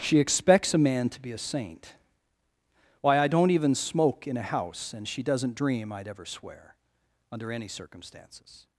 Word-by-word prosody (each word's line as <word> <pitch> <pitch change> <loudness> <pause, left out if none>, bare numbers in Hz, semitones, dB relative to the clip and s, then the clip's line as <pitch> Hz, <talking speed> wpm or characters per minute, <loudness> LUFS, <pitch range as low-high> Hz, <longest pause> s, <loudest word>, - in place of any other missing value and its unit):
She 155 - +4
expects 185 +7 +4
a 170 - +4
man 130 -4 +2
to 125 +2 -16
be 125 -2 -11
a 115 - -11
saint. 110 - -8 1.1
Why, 140 0 +4
I 145 - +4
don't 170 +3 +4
even 150 -6 +3
smoke 155 0 0
in 130 -4 -5
a - - -6
house 90 -1 -6
and 105 -1 -12
she 130 - -5
doesn't 130 -4 -2
dream 120 -6 -3
I'd 100 0 -11
ever 100 -3 -14
swear, - - -14 0.6
under 115 -1 -9
any 115 -3 -8
circumstances. - - -17
130 Hz, 180 wpm, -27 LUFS, 110-145 Hz, 1.1 s, She